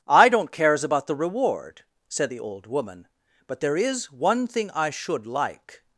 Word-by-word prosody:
'I - - +10
don't 230 -6 +1
cares 150 -2 +3
about 150 -2 0
the 155 - -2
reward,' 175 - -3 0.2
said 135 - -2
the 125 - -11
old 100 0 -11
woman, 100 -10 -6 0.4
'but - - -9
there 145 0 0
is 255 - -1
one 190 - +1
thing 225 -4 -4
I 155 -2 -1
should 115 -5 -5
like. 115 - -6
155 Hz, 180 wpm, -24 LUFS, 135-220 Hz, 0.4 s, I